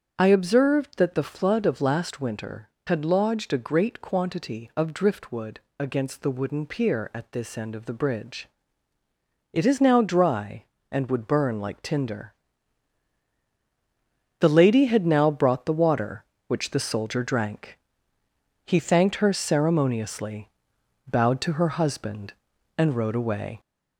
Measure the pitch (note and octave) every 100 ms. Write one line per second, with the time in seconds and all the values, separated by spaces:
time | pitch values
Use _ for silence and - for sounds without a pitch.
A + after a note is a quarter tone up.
0 | _ - F#3+ G3 F3+ A#3+ C#4 D4 C4+ -
1 | F3 - C#3+ - F#3+ A3 G3+ B2+ C3+ D3+
2 | E3+ - B2+ G#2 A2 G#2+ - _ - E3+
3 | D3+ F#3+ G#3+ A3+ - C3+ A#2 D#3 F#3 -
4 | - F#3 F3+ F3 - A2+ A#2 - D#3+ D3
5 | G3+ - - A#2+ A2 A2 _ - C#3+ C#3
6 | C3+ - D3 B2+ C3+ D3 D3+ - A3+ A#2+
7 | G#2 A#2 - B2 A#2 - A2 G#2+ A2 A#2+
8 | C#3+ A2 B2+ - - _ _ _ _ _
9 | _ _ _ _ _ D#3+ F#3+ C#4 C4+ B3
10 | G3 F3 F3+ A2 G#2 G#2+ _ _ _ C3+
11 | B2 B2+ A2 D3 C3+ A2 G2+ G2 - D3
12 | B2+ G#2 G#2+ _ _ _ _ _ _ _
13 | _ _ _ _ _ _ _ _ _ _
14 | _ _ _ _ E3 D#3 F#3 B3+ C4+ A3+
15 | E3+ D3+ D3+ C#3+ C3+ B2+ - D#3+ E3 C3+
16 | G#2 G#2+ _ _ _ A#2 - C#3 - A2+
17 | A2 B2 A#2+ B2 G#2+ G#2 - - _ _
18 | _ _ _ _ _ _ - F3+ - E3+
19 | F#3+ - G#3 F#3 - D3+ D#3 E3 C3+ A#2
20 | G#2 - G#2+ G#2+ G#2+ _ _ _ _ _
21 | - B2 A#2 C3 - D3+ E3+ D3+ D#3 -
22 | G#2 G#2 G2 _ _ _ _ - D#3+ A#2+
23 | A2 A#2 A#2 G2+ G2+ A2+ _ _ _